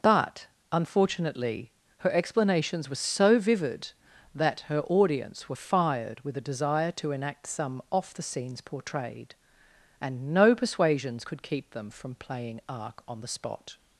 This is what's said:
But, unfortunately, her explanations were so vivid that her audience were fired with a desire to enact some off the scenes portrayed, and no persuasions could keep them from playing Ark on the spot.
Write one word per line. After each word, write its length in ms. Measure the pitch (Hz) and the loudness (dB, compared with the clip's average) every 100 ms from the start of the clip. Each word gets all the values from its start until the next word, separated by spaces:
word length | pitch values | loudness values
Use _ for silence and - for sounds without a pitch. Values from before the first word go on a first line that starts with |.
But, 460 | 214 202 - - - _ _ | 6 6 4 -6 -20 _ _
unfortunately, 1000 | 170 165 196 190 - 160 131 120 110 127 _ _ _ | -2 2 2 2 2 -4 -2 -4 -4 -10 _ _ _
her 120 | 185 | 0
explanations 800 | 175 170 - 202 175 147 170 139 | 0 2 2 4 2 0 -6 -6
were 60 | |
so 440 | 139 - - 202 233 | -6 -4 4 6 8
vivid 520 | 202 226 147 - - _ _ - - | 6 2 0 -4 -12 _ _ -20 -18
that 280 | 139 156 - | 0 0 0
her 200 | - 151 | -2 -2
audience 680 | - 180 196 139 - - - | 2 4 4 2 -4 -12 -12
were 60 | |
fired 680 | 127 - 185 165 127 110 110 | -12 0 2 2 0 -4 -8
with 180 | 143 135 | -8 -8
a 40 | |
desire 500 | 139 127 143 151 165 | -8 -4 0 0 0
to 200 | - 151 | -4 -6
enact 340 | 135 139 135 - | -4 -6 -8 -10
some 360 | - 139 131 - | -6 -4 -6 -2
off 220 | 185 - | -2 -2
the 80 | - | -12
scenes 400 | - 143 127 123 | -8 -8 -8 -12
portrayed, 720 | - 139 - 147 120 117 117 - _ _ _ _ _ _ | -12 -12 -6 -6 -6 -10 -18 -20 _ _ _ _ _ _
and 320 | 135 127 135 | -8 -6 0
no 220 | 175 220 | 6 6
persuasions 680 | 240 247 - 165 143 131 120 | 6 0 2 2 2 -2 -8
could 200 | - 151 | -10 -12
keep 300 | - 143 - | -6 -6 -6
them 180 | - 104 | -12 -12
from 260 | - 131 127 | -12 -14 -14
playing 440 | - 127 120 113 - | -10 -8 -8 -10 -12
Ark 360 | 123 110 - - | -10 -10 -14 -14
on 140 | 113 | -12
the 60 | 101 | -10
spot. 500 | - 117 107 - - _ | -10 -8 -10 -12 -20 _